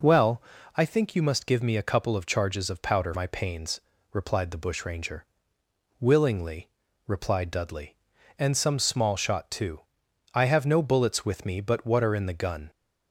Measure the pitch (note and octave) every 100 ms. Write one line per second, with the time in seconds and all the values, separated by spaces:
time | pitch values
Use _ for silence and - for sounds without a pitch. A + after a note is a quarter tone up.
0 | D3 D#3+ A2+ A#2+ - - - - E3 A3+
1 | G#3+ F3+ D3+ C3 - B2 A#2+ A2 - A#2+
2 | - G#2+ F#2 - G2 G2+ F#2 F2+ - G2+
3 | F2 E2+ F#2 - F#2+ E2 E2 - _ _
4 | _ G#2 - G2 F2 E2 F2+ E2+ - E2+
5 | E2 D#2 _ _ _ _ _ _ _ _
6 | A#2+ D3+ D3 G2+ E2+ D#2 - _ _ _
7 | - G2 - F#2+ F2 F2 E2+ D#2 D2+ _
8 | _ _ - - C#3 C3+ D#3 C#3+ - B2+
9 | A2 G2 - F#2+ - - G2 D#2 _ _
10 | _ _ _ B2 B2+ D#3 C3+ D#3+ C#3 C3
11 | A#2 - - F#2+ G2 F#2 G2+ A#2 A2+ A#2
12 | A2 G#2 F#2+ E2+ F#2 D#2 D2+ _ _ _
13 | _